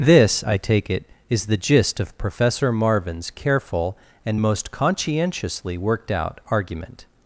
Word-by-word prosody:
This, 140 -7 +7
I 105 - +2
take 105 +1 +1
it, 95 -2 -4 0.2
is 110 -4 0
the 110 0 +2
gist 90 - +3
of - - -5
Professor 120 +2 +1
Marvin's 105 -7 0
careful 105 - -1 0.3
and 110 -1 -1
most 110 -3 0
conscientiously 150 - -2
worked 110 +4 -2
out - - -3
argument. 90 -7 -4
110 Hz, 140 wpm, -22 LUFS, 90-120 Hz, 0.3 s, This